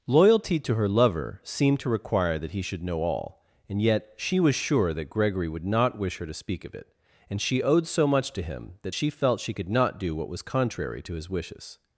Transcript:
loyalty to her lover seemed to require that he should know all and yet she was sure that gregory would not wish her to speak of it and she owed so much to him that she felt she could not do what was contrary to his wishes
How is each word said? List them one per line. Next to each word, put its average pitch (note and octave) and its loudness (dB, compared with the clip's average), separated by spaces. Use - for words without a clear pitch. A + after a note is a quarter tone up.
loyalty F#3 6
to B2+ -2
her G#2+ 2
lover G2 2
seemed C#3 2
to - -4
require F#2 0
that D#2 -6
he G2 -2
should F2 -6
know E2+ -2
all B1 -6
and G2+ -2
yet G#2+ 2
she - 0
was D#3 4
sure G2 2
that D#2 -6
gregory F#2+ 0
would D#2+ -6
not A2 2
wish F#2+ -4
her F2 -6
to D#2 -10
speak - -8
of - -12
it - -14
and G2+ -4
she - 0
owed E3 2
so D#3 0
much C#3 0
to F#2+ -6
him D2+ -8
that F#2+ -8
she D3 -2
felt B2+ 0
she A#2 -6
could F2+ -6
not A#2 0
do F2 -2
what D#2 -4
was E2+ -8
contrary E2+ -2
to E2+ -8
his E2 -8
wishes - -8